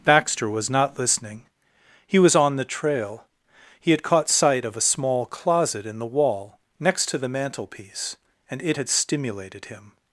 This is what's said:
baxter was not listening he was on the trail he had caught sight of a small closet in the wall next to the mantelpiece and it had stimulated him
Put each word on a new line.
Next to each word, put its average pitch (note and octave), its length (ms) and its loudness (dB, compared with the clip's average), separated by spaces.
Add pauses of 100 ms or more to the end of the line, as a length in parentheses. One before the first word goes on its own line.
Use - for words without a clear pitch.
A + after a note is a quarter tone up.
baxter D3+ 460 4
was G#2+ 200 -4
not C3+ 280 0
listening A2+ 460 -4 (640)
he F#3+ 120 4
was E3+ 160 8
on C#3+ 200 4
the C3+ 100 -4
trail A2+ 600 -4 (540)
he E3+ 120 2
had D#3 120 4
caught E3 260 2
sight C3 360 2
of G#2+ 100 -6
a A2+ 60 -4
small B2+ 440 0
closet E3 600 -2
in A2 140 -10
the A#2 60 -6
wall A2+ 540 -2 (200)
next F#3 300 0
to - 80 -4
the B2+ 120 -4
mantelpiece B2+ 880 -10 (320)
and C3 120 -10
it D#3 160 -2
had C3+ 140 -6
stimulated G2+ 800 -4
him G#2 260 -20 (200)